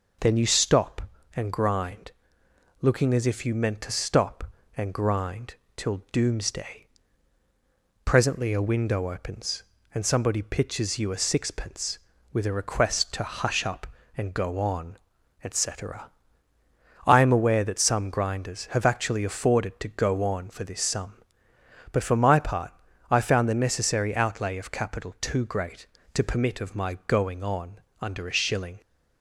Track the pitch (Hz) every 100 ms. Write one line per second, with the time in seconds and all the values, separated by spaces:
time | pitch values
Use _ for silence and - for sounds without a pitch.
0 | _ _ 113 113 117 - - 135 98 -
1 | - - _ - 107 98 107 98 90 101
2 | - _ _ _ _ _ _ _ 131 -
3 | 135 123 123 - 120 110 113 107 - -
4 | - 131 101 - - - _ - 101 92
5 | 104 98 92 101 120 - _ - 117 98
6 | - 123 120 113 104 - - - _ _
7 | _ _ _ _ _ _ _ _ _ _
8 | - 131 127 127 120 101 101 117 113 101
9 | 90 90 - 98 - - - _ _ 113
10 | 107 127 117 104 104 - - - 104 -
11 | 101 95 - - - - - - - -
12 | _ _ _ 120 104 98 - - 117 -
13 | - - 110 - - - 101 90 - -
14 | _ - 98 95 90 92 101 87 82 95
15 | _ _ _ _ - - - - 98 -
16 | - _ _ _ _ _ _ _ _ -
17 | - 127 131 120 117 110 104 95 - 110
18 | 98 104 98 95 92 92 - 123 120 120
19 | - 110 101 - 127 120 101 - 107 -
20 | 104 95 101 92 95 - 95 92 - 107
21 | 95 - _ _ _ _ _ - - 123
22 | - 117 127 151 - 92 90 _ _ _
23 | _ 120 - 127 117 113 123 - 117 110
24 | 104 107 113 101 98 95 - - 107 -
25 | 101 - - 131 117 101 87 - - _
26 | _ - - 117 123 - 95 104 92 92
27 | - 107 95 90 98 95 87 101 _ _
28 | 107 95 90 - - 101 90 95 _ _
29 | _ _